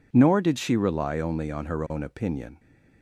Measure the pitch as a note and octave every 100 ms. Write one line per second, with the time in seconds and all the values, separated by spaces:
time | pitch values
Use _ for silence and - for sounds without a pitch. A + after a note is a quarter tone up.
0 | _ B2 C#3+ G3+ F3 C3+ - A#2 G2+ D#2+
1 | C#2+ D#2 E2 D#2+ D2+ D2 D2+ D#2+ D#2 D#2
2 | C#2+ - G#2 C#2+ A1+ - _ _ _ _